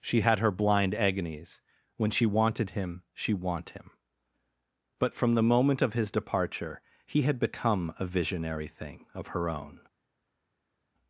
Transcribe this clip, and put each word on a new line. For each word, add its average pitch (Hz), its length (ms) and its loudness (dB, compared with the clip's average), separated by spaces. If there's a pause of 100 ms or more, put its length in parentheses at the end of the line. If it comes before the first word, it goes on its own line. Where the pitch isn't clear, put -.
She 117 200 2
had 110 200 4
her 110 100 4
blind 101 440 2
agonies, 95 680 -2 (360)
when 104 140 2
she - 140 2
wanted 107 460 2
him, 90 320 -6 (100)
she - 200 -4
want 87 380 -4
him. - 200 -16 (1080)
But 127 140 2
from 120 220 2
the 113 80 4
moment 123 380 4
of 120 120 0
his 113 180 -2
departure, 90 680 -4 (240)
he 151 180 0
had 131 160 0
become 104 600 0
a 95 60 -2
visionary 82 640 -2
thing - 440 -14
of 90 160 -10
her 85 200 -2
own. 73 320 -8 (1300)